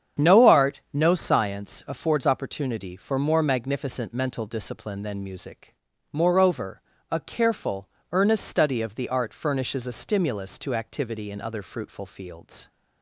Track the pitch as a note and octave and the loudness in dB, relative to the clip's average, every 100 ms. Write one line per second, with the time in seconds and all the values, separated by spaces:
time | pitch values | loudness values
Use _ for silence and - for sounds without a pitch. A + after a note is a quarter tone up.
0 | _ - D#3 G3+ B3 D3+ C#3 - _ D3 | _ 0 6 8 10 8 4 -2 _ 0
1 | D#3 F3+ - C3+ G#2 G2+ G#2 - - C3+ | 2 2 2 2 2 -4 -8 -14 -12 -6
2 | D#3+ D3+ C#3+ C3 C3+ - C#3 A2+ F#2+ F2+ | 0 2 2 0 -4 -4 -4 -4 -6 -12
3 | - C3+ D3 D#3+ D3+ C3 B2+ C#3 C3+ - | -4 -2 2 2 2 0 -2 -4 -4 -4
4 | A2+ B2 C3 - G#2+ A2+ - B2 A2 G2+ | -4 -4 -4 -4 -6 -6 -6 -10 -8 -6
5 | G#2 G2+ G2 F#2+ - - - _ _ _ | -6 -6 -6 -8 -12 -16 -20 _ _ _
6 | _ D3 F3 F3+ F#3 D3+ G2 - _ _ | _ 0 2 4 2 2 -8 -10 _ _
7 | _ D#3+ - - A3+ A3 B2 G2 - _ | _ -6 -4 0 0 0 -4 -6 -8 _
8 | _ F#3 G3+ A3 - - D3+ B2 A2 A2 | _ 2 2 2 0 2 2 2 -2 -4
9 | B2 B2+ A#2 - D3+ C3+ B2+ C3+ B2 A#2+ | -4 -2 -4 -4 -2 -2 -2 -4 -6 -8
10 | - G#3 E3 G#2 F#2+ - - A#2 A2+ - | -2 0 2 -2 -6 -8 -4 -4 -4 -6
11 | A2+ A2 G#2 G2+ A#2 A2 - B2 - - | -4 -4 -6 -6 -6 -8 -8 -8 -8 -10
12 | G2 - F2+ E2+ - - - _ _ _ | -12 -10 -12 -12 -16 -18 -18 _ _ _